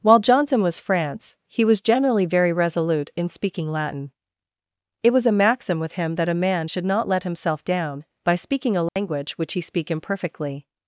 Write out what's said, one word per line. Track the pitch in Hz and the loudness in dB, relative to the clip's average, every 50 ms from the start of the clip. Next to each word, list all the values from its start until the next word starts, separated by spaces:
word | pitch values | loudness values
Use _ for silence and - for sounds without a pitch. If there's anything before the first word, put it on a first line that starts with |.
| - | 8
While | 214 226 | 8 6
Johnson | 233 214 - 240 277 294 285 269 226 196 | 6 8 4 4 4 4 2 2 2 2
was | 175 165 - | 0 0 -4
France, | - - 190 175 160 147 139 - - - - _ _ | -2 -2 0 0 0 -4 -6 -8 -12 -14 -14 _ _
he | _ - - 226 | _ -2 0 4
was | 220 220 202 | 4 4 2
generally | _ - 226 262 269 269 233 208 185 | _ 2 2 4 4 2 2 2 0
very | 165 180 180 180 175 | 2 2 2 2 2
resolute | 170 175 170 170 - 170 165 170 160 151 143 - _ | 2 2 0 0 0 -2 0 0 0 0 -2 -4 _
in | - 175 175 | -4 -4 -4
speaking | - - - 190 - - 160 156 | -4 -4 -6 -4 -4 -4 -6 -4
Latin. | 156 156 151 151 - 139 139 139 _ _ _ _ _ _ _ _ _ _ _ _ _ _ _ _ _ _ - | -4 -4 -4 -4 -6 -8 -10 -12 _ _ _ _ _ _ _ _ _ _ _ _ _ _ _ _ _ _ 0
It | 240 240 | 2 2
was | 262 233 | 4 2
a | 240 | 2
maxim | 214 202 202 214 247 240 - - 175 160 | 2 4 4 2 2 0 -2 -4 -2 -2
with | 160 160 | -4 -6
him | - - 170 160 165 | -4 -4 -4 -4 -2
that | 170 165 | -2 -2
a | 175 170 | 0 0
man | 170 180 190 190 170 160 | 0 0 0 0 -2 -4
should | 165 - 185 175 | -4 -6 -4 -2
not | 190 190 214 240 - | -2 -2 -2 0 -2
let | 190 185 - | -2 -2 -2
himself | 185 170 - - 175 156 - _ | -4 -6 -4 -2 -4 -4 -2 _
down, | - 180 180 165 147 139 143 156 _ _ _ _ | -4 -2 -2 -2 -6 -8 -10 -14 _ _ _ _
by | 175 175 | 0 0
speaking | 175 - _ 269 269 - 254 202 | 0 -2 _ -4 -2 0 0 0
a | 180 | 0
language | 165 170 _ 196 208 170 156 143 143 - | -2 -2 _ -4 -4 -4 -4 -6 -6 -8
which | - - 165 - - | -6 -6 -6 -4 -4
he | 180 | -6
speak | 170 - - 180 156 - | -6 -4 -4 -6 -4 -2
imperfectly. | 165 156 - - 196 - - 165 _ - 156 143 139 139 _ _ _ _ _ | -6 -6 -4 -6 -6 -4 -6 -8 _ -6 -6 -6 -6 -10 _ _ _ _ _